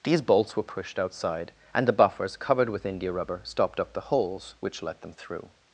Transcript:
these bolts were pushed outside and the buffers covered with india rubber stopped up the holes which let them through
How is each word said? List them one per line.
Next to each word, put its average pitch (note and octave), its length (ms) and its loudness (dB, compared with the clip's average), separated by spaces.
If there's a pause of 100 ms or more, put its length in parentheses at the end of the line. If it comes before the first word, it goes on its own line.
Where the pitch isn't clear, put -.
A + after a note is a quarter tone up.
these D#3 180 2
bolts A2 340 4
were G#2 80 0
pushed - 340 -8
outside F2 540 -4 (240)
and B2 120 4
the A#2+ 60 4
buffers G2 420 4
covered B2+ 340 2
with G2+ 160 -6
india F#2 260 -4
rubber F2+ 320 -4
stopped - 360 -2
up F#2 140 -4
the F#2 80 -6
holes F#2+ 600 -4
which - 220 -6
let E2 200 -8
them E2 100 -14
through - 380 -12 (240)